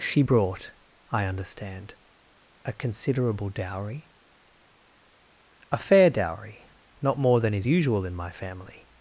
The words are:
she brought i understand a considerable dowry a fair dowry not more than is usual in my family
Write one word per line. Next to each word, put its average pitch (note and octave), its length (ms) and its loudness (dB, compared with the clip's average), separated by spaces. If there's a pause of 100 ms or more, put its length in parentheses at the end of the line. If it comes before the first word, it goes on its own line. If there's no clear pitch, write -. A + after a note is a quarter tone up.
she - 220 2
brought G#2+ 500 2 (400)
i G#2 140 0
understand F#2+ 680 -8 (680)
a - 100 -6
considerable A#2 760 -2
dowry G2+ 640 -8 (1600)
a C3+ 60 -2
fair F#3+ 320 6
dowry G#2 600 -4 (320)
not C#3 180 0
more B2 220 4
than A2 120 0
is G2 140 -2
usual B2+ 400 2
in F2+ 100 -6
my F2 160 -8
family F#2 580 -14 (120)